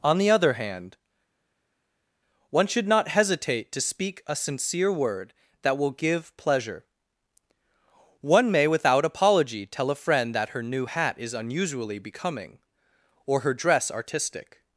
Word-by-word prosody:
On 155 +3 +4
the 200 +2 +3
other 220 -10 +6
hand, 95 -6 -9 1.5
one 190 - +4
should 205 +2 -1
not 220 0 +4
hesitate 185 - +1
to 135 - -4
speak 190 +7 -3
a 150 - -3
sincere 150 +7 -1
word 120 - -3 0.3
that 135 -1 +2
will 145 0 -1
give 160 +4 -3
pleasure; 130 -7 -2 1.4
one 210 - +5
may 150 -4 +5
without 155 -3 +3
apology 155 - +2
tell 135 +7 -4
a - - -1
friend 120 -4 0
that 105 - -2
her 125 - -7
new 130 +2 -4
hat 165 +2 -2
is 120 0 -7
unusually 120 - -5
becoming 105 +1 -9 0.7
or 140 0 0
her 135 -2 0
dress 125 - +2
artistic. - - -6
140 Hz, 140 wpm, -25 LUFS, 120-175 Hz, 1.5 s, other